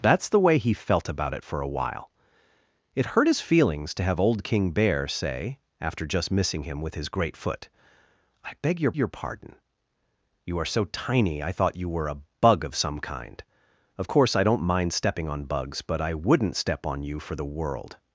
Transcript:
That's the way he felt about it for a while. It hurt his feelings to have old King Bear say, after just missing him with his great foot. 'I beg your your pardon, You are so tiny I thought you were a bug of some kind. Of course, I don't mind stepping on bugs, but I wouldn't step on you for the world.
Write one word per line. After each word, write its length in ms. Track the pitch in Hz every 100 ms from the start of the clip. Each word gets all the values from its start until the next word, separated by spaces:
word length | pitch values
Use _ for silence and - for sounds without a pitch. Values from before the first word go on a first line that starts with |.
That's 280 | 107 165 -
the 100 | 208
way 180 | 185 156
he 160 | 113
felt 340 | 101 - 90 -
about 260 | 76 69
it 100 | 67
for 180 | - 76
a 60 | 69
while. 420 | 69 62 - - _ _ _ _ _ _ _ _
It 120 | - 127
hurt 200 | - 302
his 140 | 311
feelings 520 | - 165 120 73 76
to 100 | -
have 160 | 92 85
old 240 | 101 110
King 280 | - 110 92
Bear 360 | 82 107 73 71
say, 520 | - 73 64 95 139 _ _
after 260 | 80 -
just 260 | 78 87 78
missing 320 | 98 92 80
him 180 | 76 73
with 140 | 78
his 120 | 80 73
great 300 | 95 82 -
foot. 320 | - - - _ _ _ _ _ _ _
'I 100 | - -
beg 160 | 147 175
your 120 | 139
your 120 | 151 110
pardon, 500 | - 65 - - - _ _ _ _ _ _ _ _ -
You 120 | 87
are 80 | 80
so 200 | 117 101
tiny 560 | - - 127 95 73
I 100 | 76
thought 240 | - 92 90
you 140 | 87
were 180 | 82 76
a 120 | 73 - _
bug 240 | 117 92
of 120 | 73 -
some 220 | 78 73
kind. 440 | - 65 55 50 - _ _ _ _ -
Of 100 | 95
course, 260 | 151 127
I 100 | 101
don't 180 | 98 117
mind 320 | 87 90 87
stepping 340 | - 104 85 80
on 160 | 73
bugs, 380 | 69 71 67 -
but 180 | - 80
I 140 | 78
wouldn't 420 | 80 87 147 98 -
step 300 | - 76 80
on 160 | 69
you 180 | 71 73
for 160 | - 78
the 80 |
world. 540 | 71 76 78 64 50 - _